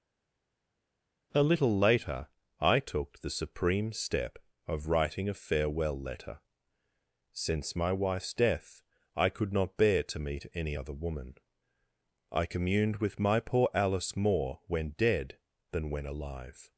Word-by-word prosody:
A 145 - +6
little 145 -10 +4
later, 100 - +4 0.3
I - - +6
took - - -5
the - - -6
supreme 100 +5 -1
step 110 - -2 0.3
of 75 0 -4
writing 80 +4 +1
a - - -1
farewell 75 -4 -1
letter. 65 -1 -9 0.9
Since 80 -3 -2
my 85 +1 0
wife's 95 -1 -1
death 120 -2 +1 0.3
I - - +4
could 100 -2 -4
not 95 -2 0
bear 105 -1 +5
to - - -6
meet 70 -1 -6
any 80 -4 -3
other 70 +1 -7
woman. 70 -4 -7 1.0
I 85 - +1
communed 100 +5 +1
with 105 -3 -2
my 105 +2 +4
poor 125 +1 +3
Alice 95 -3 +1
more 100 -10 +1
when 80 -3 -3
dead 115 0 +2 0.3
than 80 -4 -3
when 75 -1 -5
alive. 70 -2 -10
90 Hz, 135 wpm, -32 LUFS, 75-100 Hz, 1.0 s, A